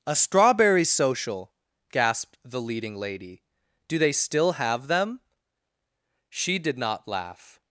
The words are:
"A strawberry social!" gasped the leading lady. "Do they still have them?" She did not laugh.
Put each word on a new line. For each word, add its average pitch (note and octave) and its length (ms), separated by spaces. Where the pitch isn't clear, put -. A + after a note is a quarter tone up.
"A D3 80
strawberry G#3 680
social!" B2 680
gasped A#2 520
the B2 180
leading A2+ 340
lady. G2 480
"Do D#3+ 120
they D3 120
still D#3 420
have B2 340
them?" G3 320
She - 280
did D#3 200
not A2+ 300
laugh. F2+ 520